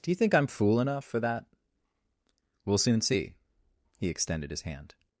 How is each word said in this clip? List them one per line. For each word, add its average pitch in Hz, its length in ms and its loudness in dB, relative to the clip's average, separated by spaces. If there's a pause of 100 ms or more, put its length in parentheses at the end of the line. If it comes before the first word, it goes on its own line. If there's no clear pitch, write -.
Do - 80 -6
you 180 60 2
think 214 180 2
I'm 147 140 4
fool 107 340 2
enough 139 240 -4
for - 140 -4
that?" 117 260 -4 (1200)
"We'll 101 140 2
soon 113 220 2
see." - 340 -2 (640)
He 92 100 -2
extended 78 400 -4
his 73 140 -10
hand. 73 320 -12 (240)